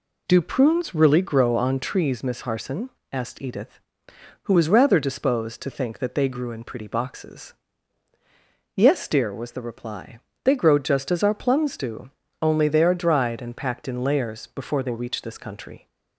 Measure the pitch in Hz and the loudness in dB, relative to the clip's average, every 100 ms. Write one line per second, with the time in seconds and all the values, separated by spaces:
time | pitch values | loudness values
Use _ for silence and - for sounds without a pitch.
0 | _ _ - 180 - - 285 339 339 156 | _ _ 2 2 2 2 4 4 -2 4
1 | 156 156 185 139 120 117 127 135 - 196 | 4 4 2 2 2 2 0 -2 -2 -2
2 | 151 123 131 123 127 110 - 147 262 _ | 0 -2 -4 -6 -6 -6 -6 -6 -8 _
3 | _ 135 123 - 135 110 110 _ _ _ | _ -8 -8 -8 -8 -8 -10 _ _ _
4 | - - - _ - 180 156 214 269 165 | -20 -20 -20 _ 2 2 6 4 6 4
5 | 135 - 139 120 113 - 139 - 123 113 | 2 -2 0 0 -4 -8 -10 -4 -6 -4
6 | 127 - 139 123 120 113 113 117 107 113 | -4 0 -2 -2 -6 -8 -10 -10 -4 -4
7 | 127 - - - - _ _ _ _ _ | -4 -8 -16 -16 -20 _ _ _ _ _
8 | _ _ _ _ _ _ _ - 226 359 | _ _ _ _ _ _ _ 4 4 4
9 | - 147 110 107 120 131 117 - 117 104 | 0 0 0 -4 -8 -8 -8 -8 -8 -8
10 | - 120 _ _ - 277 165 147 135 139 | -12 -20 _ _ 0 4 4 4 2 -2
11 | - 175 208 214 - 254 302 - 123 110 | 0 0 0 0 0 0 0 -4 -8 -6
12 | 131 _ _ _ 156 156 151 156 170 180 | -14 _ _ _ 0 2 2 4 2 2
13 | 170 147 120 117 120 120 135 120 - 123 | 2 2 2 -4 -8 -6 -4 -4 -6 -2
14 | 131 147 117 110 - - - 143 127 117 | 0 0 -2 -8 -12 -12 -4 -2 -2 -4
15 | 120 - 113 - 110 104 - 90 _ _ | -6 -6 -8 -10 -12 -12 -14 -16 _ _
16 | _ | _